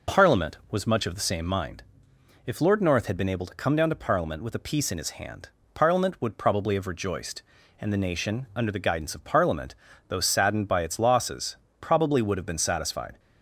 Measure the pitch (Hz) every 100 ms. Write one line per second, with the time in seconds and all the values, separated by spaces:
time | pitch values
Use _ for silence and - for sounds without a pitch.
0 | - - 190 113 78 - - 107 113 110
1 | 98 92 - 87 82 95 67 - - _
2 | _ _ _ _ - - 165 208 175 127
3 | - 92 95 92 92 - 135 151 160 156
4 | - 95 80 78 117 - - 151 - 87
5 | 73 - - 50 - _ _ - 156 185
6 | 185 - 120 - 117 101 101 98 95 87
7 | 95 73 - - _ _ _ _ 107 101
8 | 95 85 107 110 135 - 113 101 101 85
9 | 78 - - 147 170 80 65 - - -
10 | _ 92 87 - 101 107 101 92 82 -
11 | 117 123 - 65 - - _ _ - 160
12 | 156 143 104 95 87 80 - 85 76 -
13 | 52 - _ _